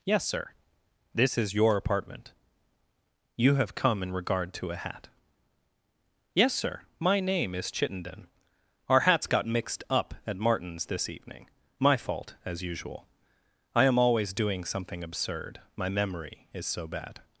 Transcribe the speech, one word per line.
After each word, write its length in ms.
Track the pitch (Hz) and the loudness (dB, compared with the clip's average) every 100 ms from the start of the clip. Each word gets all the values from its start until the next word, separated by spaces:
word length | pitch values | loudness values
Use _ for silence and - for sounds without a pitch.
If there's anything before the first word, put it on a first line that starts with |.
"Yes, 220 | - 208 | 0 0
sir. 280 | - 85 - _ _ _ _ _ _ | 0 -6 -6 _ _ _ _ _ _
This 240 | - 135 - | 2 2 2
is 160 | 104 | 0
your 240 | 101 110 101 | 4 4 4
apartment. 560 | - 101 - 90 - _ _ _ _ _ _ _ _ _ _ | 2 -2 -2 -14 -16 _ _ _ _ _ _ _ _ _ _
You 200 | - 123 | 2 4
have 200 | 139 127 | 4 0
come 260 | - 131 104 | 2 2 2
in 100 | 92 | -2
regard 420 | 92 90 95 87 | -4 0 -2 -2
to 160 | - 87 | -6 -6
a 40 | |
hat?" 340 | 87 95 - - _ _ _ _ _ _ _ _ _ _ _ _ | -6 -8 -10 -16 _ _ _ _ _ _ _ _ _ _ _ _
"Yes, 200 | - 254 | 2 2
sir. 280 | - 85 80 - _ | 2 -4 -4 -14 _
My 200 | 170 202 | 0 2
name 360 | 185 190 104 | 0 -2 -2
is 160 | 90 - | -2 -4
Chittenden. 560 | - - 92 87 98 92 _ _ _ _ _ - | -2 -2 -2 -8 -12 -18 _ _ _ _ _ 4
Our 120 | 131 | 6
hats 260 | 185 170 - | 6 4 4
got 180 | 120 | 0
mixed 380 | 113 117 - - - | 2 -2 -2 -12 0
up 240 | 131 - - - | 0 0 -8 -6
at 100 | 95 | 0
Martin's 500 | 113 107 87 85 - | 2 2 -2 -8 -4
this 200 | - - | -4 -4
evening; 420 | 82 - - - _ _ _ | -8 -12 -16 -18 _ _ _
my 180 | 139 131 | 4 4
fault, 380 | - 80 - - | 0 -6 -8 -10
as 180 | - 85 | -8 -6
usual. 460 | 87 82 69 73 - _ _ _ _ _ _ | -6 -6 -8 -10 -14 _ _ _ _ _ _
I 120 | 120 | 2
am 120 | 131 123 | 4 6
always 360 | 123 117 101 | 4 4 0
doing 320 | 98 107 95 | 0 0 -2
something 360 | 87 98 92 87 | -4 -6 -6 -8
absurd, 600 | 85 82 - 82 - - - - | -8 -6 -4 -6 -8 -14 -16 -4
my 100 | 95 | -2
memory 600 | 98 101 87 78 - _ | 0 -2 -4 -8 -14 _
is 120 | 95 | -10
so 220 | - - 82 | -6 -6 -6
bad. 340 | 80 - - _ _ | -8 -10 -16 _ _